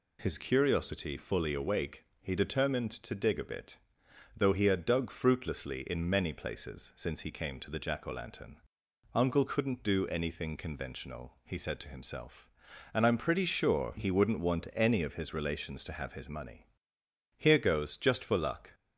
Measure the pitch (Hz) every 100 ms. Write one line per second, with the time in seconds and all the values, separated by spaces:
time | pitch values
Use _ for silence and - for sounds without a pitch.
0 | _ _ 98 - - 127 143 98 - -
1 | - 69 - 95 78 71 73 101 71 -
2 | _ _ - 92 90 135 139 127 113 -
3 | - 101 110 95 - 50 - - _ _
4 | _ - - - 98 95 101 92 82 123
5 | 120 - 123 127 87 71 - 65 - 85
6 | 85 98 87 73 62 57 - 50 - -
7 | 85 78 80 - 76 65 - 76 82 76
8 | 69 62 60 - 55 - _ _ _ _
9 | _ 113 127 143 135 - 135 123 104 98
10 | 92 85 85 - 80 78 82 71 67 -
11 | 69 62 64 _ - 90 - 76 73 67
12 | - 65 60 - - _ - - - 113
13 | 117 117 - 170 180 - 151 78 60 -
14 | 101 92 101 92 85 85 - - 113 110
15 | 73 - 78 78 73 73 - 67 - 76
16 | 65 - 67 76 65 55 _ _ _ _
17 | _ _ _ _ 156 151 101 78 76 -
18 | 131 123 - 98 71 62 - - _